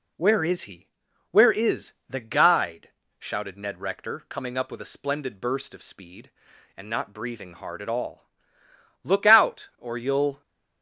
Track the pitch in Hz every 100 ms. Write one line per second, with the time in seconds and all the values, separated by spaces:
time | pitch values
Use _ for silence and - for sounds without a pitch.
0 | _ - 180 214 160 175 - 87 _ _
1 | _ _ _ 190 240 202 226 120 - _
2 | _ 131 113 143 170 160 90 82 - _
3 | _ _ - 107 98 92 101 90 95 92
4 | 110 151 _ - 127 127 127 107 101 -
5 | 139 147 135 98 120 131 - 95 - -
6 | 87 90 131 _ _ - _ - 104 117
7 | 165 107 120 117 92 85 92 87 104 120
8 | 92 82 _ _ _ _ _ _ _ _
9 | 123 202 208 220 131 - - _ 123 120
10 | 123 139 143 135 _ _ _ _